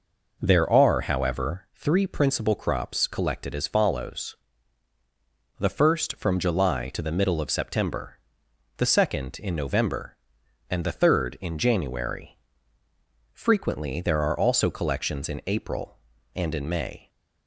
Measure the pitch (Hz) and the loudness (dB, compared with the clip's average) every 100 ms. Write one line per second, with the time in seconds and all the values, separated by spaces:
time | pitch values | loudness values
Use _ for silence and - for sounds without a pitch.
0 | _ _ _ _ 92 90 80 120 135 69 | _ _ _ _ 4 4 6 6 6 4
1 | - 67 65 64 65 90 _ _ - 180 | 0 0 0 0 -2 -4 _ _ 0 2
2 | 196 - 139 - 107 104 - 64 - - | 0 0 0 2 0 0 0 -2 -2 -4
3 | - - 82 67 - - - 107 107 65 | -4 -2 -2 -2 -6 -6 -2 2 2 0
4 | 60 - - - _ _ _ _ _ _ | -6 -8 -12 -14 _ _ _ _ _ _
5 | _ _ _ _ _ - 95 - 151 165 | _ _ _ _ _ -2 -2 4 2 2
6 | - - 101 92 90 85 95 65 62 - | -4 -2 0 2 0 2 2 0 -4 -4
7 | 78 85 95 80 76 - 76 107 95 57 | -2 0 2 0 -2 -4 -2 -2 -2 -4
8 | - - _ _ _ _ _ - 123 - | -10 -18 _ _ _ _ _ -4 0 2
9 | - 76 65 - 101 82 69 104 107 60 | 2 -2 -6 -6 -4 -2 0 0 0 -4
10 | - _ _ _ _ _ _ 90 85 - | -8 _ _ _ _ _ _ -4 -4 2
11 | 175 95 62 - 82 80 120 107 69 62 | 4 4 0 -6 -6 -2 0 0 -2 -4
12 | 58 50 50 _ _ _ _ _ _ _ | -6 -6 -12 _ _ _ _ _ _ _
13 | _ _ _ - - 214 - 65 73 71 | _ _ _ -4 2 2 2 -2 -4 -2
14 | 90 78 76 - 107 - 92 - 80 67 | 0 2 2 2 2 2 0 0 -2 -2
15 | - 73 69 71 - 107 - 58 50 _ | -4 -6 -6 -6 -4 -4 -4 -8 -8 _
16 | _ _ _ - 85 73 69 85 57 - | _ _ _ -4 -2 -2 -2 -2 -4 -10
17 | _ _ _ _ | _ _ _ _